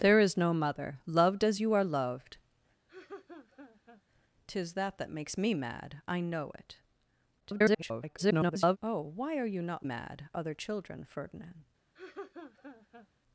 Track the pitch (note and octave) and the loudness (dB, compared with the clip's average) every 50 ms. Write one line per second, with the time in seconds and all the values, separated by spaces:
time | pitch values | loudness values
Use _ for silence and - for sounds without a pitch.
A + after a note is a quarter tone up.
0 | - G3 G#3 A3 G#3 F#3 - F#3 E3+ E3+ E3 D#3+ D3+ D3 C#3+ - C#3+ C#3+ C#3+ C3 | 8 8 8 8 8 6 4 2 2 2 2 2 0 0 -2 -4 -6 -8 -8 -10
1 | _ - D#3 E3 E3+ F#3 G3+ G3 G#3+ A3 G#3 F#3+ A3 A3 A3 G3+ G3 F3+ D3+ C#3 | _ 0 4 6 6 6 6 4 2 2 2 2 0 2 4 4 2 2 0 0
2 | C3 B2 B2 C3 - - - - _ _ _ _ _ _ _ _ _ _ - F#4 | 0 -2 -4 -6 -12 -18 -20 -20 _ _ _ _ _ _ _ _ _ _ -20 -20
3 | - _ F#4+ E4+ - _ F4 D#4+ A#3+ _ _ - C#4+ A#3+ A3 G#3 _ A#3 A#3+ G#3 | -16 _ -16 -16 -16 _ -20 -20 -20 _ _ -20 -20 -20 _ _ _ -20 -20 -20
4 | _ _ _ _ _ _ _ _ _ - - G3+ F3 E3+ E3+ F#3+ G3 G3 - - | _ _ _ _ _ _ _ _ _ -8 -6 -6 -6 -4 -4 -4 -4 -4 -4 -8
5 | - C#3+ D#3 D#3 D3+ - - F#3+ F#3+ A#3+ G#3+ D3 C3 A#2 A#2+ - - - D3 D3 | -10 -8 -8 -10 -8 -6 -4 0 0 0 0 0 -2 -6 -8 -10 -12 -14 -16 -14
6 | _ - F3+ F3 F3 E3+ E3+ D#3+ C#3+ B2 - - - - - _ _ _ _ _ | _ -6 -4 -2 -2 -2 -4 -4 -6 -8 -12 -16 -20 -20 -20 _ _ _ _ _
7 | _ _ _ _ _ _ _ _ _ - G3+ G#3 G#3+ G#3 G#3+ - - - A2+ A2+ | _ _ _ _ _ _ _ _ _ -10 2 4 4 4 4 2 0 -8 -8 -8
8 | D3+ D#3 _ - F3 G3+ F3+ D#3+ D#3+ F3 - G3 F3+ F3 F#3+ - - A3 A3+ E3 | -8 -12 _ 0 2 4 4 4 4 2 2 4 4 4 4 2 -4 -4 -4 -4
9 | D3+ D3+ D#3 G3+ C4 D#4 D#4+ C#4+ B3 A3 G3 F3+ E3+ E3+ E3+ - - C#3 A#2+ A#2 | -6 -6 -6 -6 -4 -4 -2 -2 -2 -2 -2 -4 -4 -4 -6 -6 -6 -6 -6 -6
10 | - - - C#3 C#3+ D3 - E3+ D#3 D#3+ D3+ - - - G#3+ G#3 F3 - D#3+ D#3+ | -8 -10 -14 -14 -16 -10 -8 -8 -6 -6 -8 -8 -8 -6 -6 -8 -8 -10 -14 -14
11 | D3+ - - D3 C#3+ F3 - E3+ - E3+ F3+ D#3+ C#3+ _ _ _ _ _ _ - | -14 -12 -10 -10 -10 -10 -12 -16 -16 -16 -18 -20 -20 _ _ _ _ _ _ -20
12 | F#4 E4 - - F4+ C#4+ _ E4 D#4+ B3+ G#3 _ - D4 B3+ A3 G#3+ _ - A#3+ | -20 -16 -14 -14 -16 -14 _ -18 -18 -18 _ _ -20 -20 -20 -20 -20 _ -20 -20
13 | G#3 _ _ _ _ _ | -20 _ _ _ _ _